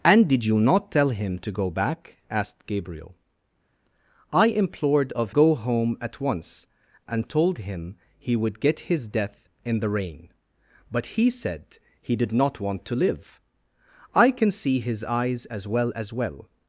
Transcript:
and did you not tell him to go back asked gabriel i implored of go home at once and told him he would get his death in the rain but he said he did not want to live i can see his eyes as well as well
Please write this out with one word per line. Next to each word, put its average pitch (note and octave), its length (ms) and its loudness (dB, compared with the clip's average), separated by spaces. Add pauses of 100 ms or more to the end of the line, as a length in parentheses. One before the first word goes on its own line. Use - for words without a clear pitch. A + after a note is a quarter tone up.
and G3 240 6
did C3+ 180 2
you A2 140 4
not D3 320 2
tell C#3+ 180 2
him G2 300 -4
to - 120 -6
go F#2+ 180 -2
back G2 480 -4 (120)
asked - 360 -6
gabriel F2 500 -8 (1160)
i F3+ 140 6
implored D3 680 0
of A#2 200 -2
go D#3 260 6
home A#2 460 0
at - 180 -8
once A#2 460 -4 (420)
and A2+ 220 -4
told E3+ 300 0
him F#2 360 -8 (220)
he A#2+ 180 -2
would A2 240 -2
get D#3 200 0
his C#3 280 -4
death G#2 400 -6 (160)
in A2+ 160 -2
the G#2+ 100 -2
rain E2+ 400 -4 (600)
but A#2+ 140 -2 (120)
he A#3+ 120 4
said - 480 -6 (240)
he A#2+ 140 0
did G#2+ 160 -2
not C3+ 280 0
want G2+ 260 -4
to A#2+ 100 -4
live C3+ 440 -4 (760)
i A#3 180 6
can A3 200 2
see C3 280 0
his A2 240 -4
eyes A#2+ 420 -2
as G#2 200 -8
well A#2+ 300 0
as A2 160 -6
well G#2+ 380 -6 (180)